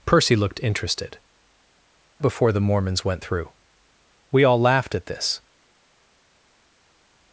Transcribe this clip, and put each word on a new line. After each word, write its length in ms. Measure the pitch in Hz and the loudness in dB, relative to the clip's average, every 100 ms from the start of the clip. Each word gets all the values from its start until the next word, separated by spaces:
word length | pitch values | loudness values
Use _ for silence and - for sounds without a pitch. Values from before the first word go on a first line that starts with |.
Percy 300 | - 170 - | 4 2 4
looked 240 | 110 101 - | 0 0 -2
interested. 580 | 120 101 - - - - _ _ _ _ _ _ _ _ _ _ | -4 -4 -4 -8 -10 -16 _ _ _ _ _ _ _ _ _ _
"Before 300 | 135 - 120 | -4 2 0
the 80 | 101 | 2
Mormons 440 | 101 101 95 92 | 2 2 0 -2
went 180 | 98 90 | -4 -4
through?" 320 | - 90 82 _ _ _ _ _ _ _ _ | -4 -6 -6 _ _ _ _ _ _ _ _
We 120 | 135 | 2
all 160 | 135 123 | 4 4
laughed 340 | 120 131 - | 4 2 0
at 120 | 98 - | -6 -6
this. 360 | - - - _ _ _ _ _ _ _ _ _ _ _ _ _ _ _ _ _ _ _ | -8 -6 -8 _ _ _ _ _ _ _ _ _ _ _ _ _ _ _ _ _ _ _